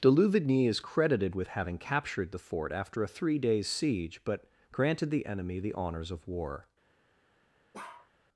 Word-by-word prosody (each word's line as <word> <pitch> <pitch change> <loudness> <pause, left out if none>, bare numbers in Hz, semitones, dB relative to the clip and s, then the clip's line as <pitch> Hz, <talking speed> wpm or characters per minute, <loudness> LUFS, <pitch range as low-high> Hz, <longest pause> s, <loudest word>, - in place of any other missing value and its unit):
De 130 - +10
Louvigny 140 - +6
is 110 -2 +2
credited 135 - +2
with 90 -1 -3
having 90 -3 -4
captured - - -2
the - - -7
fort - - -5
after 100 +3 -3
a 105 - -1
three 155 +4 0
days' 110 -6 +2
siege, 100 - -1
but - - -3 0.3
granted 155 +4 +1
the 150 -2 0
enemy 95 -2 -5
the 105 +2 -4
honors 85 -3 -5
of 85 -3 -9
war. 90 -2 -7
105 Hz, 160 wpm, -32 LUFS, 90-140 Hz, 0.3 s, De